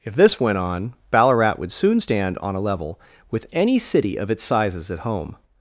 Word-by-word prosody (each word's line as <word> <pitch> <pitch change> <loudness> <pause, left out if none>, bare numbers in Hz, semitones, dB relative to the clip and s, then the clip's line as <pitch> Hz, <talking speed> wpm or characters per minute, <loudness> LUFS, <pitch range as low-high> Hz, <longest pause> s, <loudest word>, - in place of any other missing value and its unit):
If - - -11
this 200 +4 +7
went 110 -6 +1
on, 90 +6 -5 0.2
Ballarat 115 -2 +5
would 90 0 -8
soon 215 +4 +2
stand 100 - 0
on 100 -1 -5
a 95 - -4
level 90 -6 -5 0.3
with 115 - -5
any 220 +10 +2
city 220 - 0
of 100 - -6
its 110 - -2
sizes 95 -7 -1
at - - -6
home. - - -6
105 Hz, 205 wpm, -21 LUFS, 95-135 Hz, 0.3 s, this